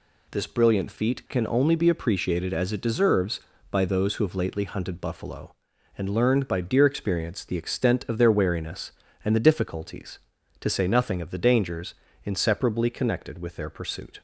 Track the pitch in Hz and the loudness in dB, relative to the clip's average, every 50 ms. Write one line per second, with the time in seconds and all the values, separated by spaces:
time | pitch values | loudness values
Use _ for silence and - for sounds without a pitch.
0 | _ _ _ _ _ _ - 104 - - _ 120 117 117 110 101 87 - - - | _ _ _ _ _ _ -4 -4 -4 -2 _ 4 6 6 6 4 0 -2 -4 -2
1 | 107 113 123 - - _ - 127 113 - 101 123 135 156 165 160 170 170 170 - | 0 0 0 -2 -8 _ -2 -2 0 2 0 2 2 2 2 4 4 2 2 2
2 | - 123 104 92 - 95 85 87 90 92 90 80 92 92 107 95 - 117 113 151 | 0 0 0 2 0 0 0 0 0 -2 -2 -2 -2 -2 -4 -2 -2 -2 0 2
3 | 196 190 131 92 92 107 - - - _ _ _ _ - - 98 95 87 95 95 | 2 4 4 2 2 0 -4 -10 -12 _ _ _ _ -4 0 0 0 2 2 0
4 | 98 98 - - 110 92 95 92 90 92 - 101 101 98 - 101 90 - 87 87 | 0 0 0 -2 -4 -2 0 -2 -2 -2 -2 -4 -6 -4 -4 -4 -4 -4 -6 -6
5 | - 82 78 - - 78 73 73 - - - _ _ _ _ _ _ _ _ - | -6 -8 -8 -8 -10 -10 -10 -10 -12 -16 -18 _ _ _ _ _ _ _ _ -6
6 | 98 98 101 113 120 127 135 139 135 - 101 92 87 92 127 135 143 143 143 - | -4 -2 0 2 2 4 2 2 0 0 -2 -2 -2 0 4 4 4 4 2 -2
7 | - 107 90 82 80 82 92 - - - 90 85 - - - - - 120 123 123 | -2 -2 -2 -2 -2 -6 -10 -12 -8 -6 -6 -6 -4 -6 -6 0 2 2 2 2
8 | - - 113 110 120 117 107 101 98 90 85 82 80 80 - - - - _ _ | -2 -6 0 4 4 4 6 4 2 2 0 -2 -4 -6 -10 -12 -14 -16 _ _
9 | _ _ _ _ - 107 110 113 117 156 151 - 107 - - 80 80 - - - | _ _ _ _ -2 0 0 6 6 4 4 4 -4 -4 -4 -10 -10 -10 -12 -14
10 | - - - - _ _ _ _ _ _ _ - - 107 - - 92 92 107 123 | -14 -16 -20 -20 _ _ _ _ _ _ _ -6 -4 -4 0 0 0 2 2 2
11 | 123 - 98 87 85 82 92 87 92 120 127 117 98 90 85 82 87 - - _ | 2 0 -4 -4 -4 -6 -6 0 2 4 4 4 2 -2 -4 -8 -8 -12 -14 _
12 | _ _ _ _ - 104 98 - - 117 104 - - 120 107 117 117 120 - - | _ _ _ _ -6 -6 -4 -2 0 0 0 2 0 0 0 0 -2 -2 -2 -2
13 | 135 117 92 - - - - 87 87 85 - - 78 80 _ - 92 - - - | -2 -2 -2 -2 -6 -12 -10 -8 -10 -8 -6 -6 -8 -8 _ -8 -8 -8 -8 -10
14 | 73 - - - | -12 -14 -16 -20